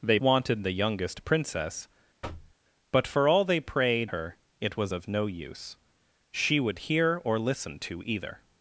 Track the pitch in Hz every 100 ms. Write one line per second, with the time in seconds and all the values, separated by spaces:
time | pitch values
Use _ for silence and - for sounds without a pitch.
0 | 113 107 131 131 123 110 95 92 107 101
1 | 90 - - 160 147 90 78 - - _
2 | _ _ - - - _ _ _ _ 131
3 | - 143 143 185 185 170 - 143 127 117
4 | 113 87 82 - _ _ 104 - 101 90
5 | - 104 107 87 69 - - - _ _
6 | _ _ _ - - 147 120 95 - 156
7 | 165 170 120 110 113 131 - 71 - -
8 | - 107 - - _ _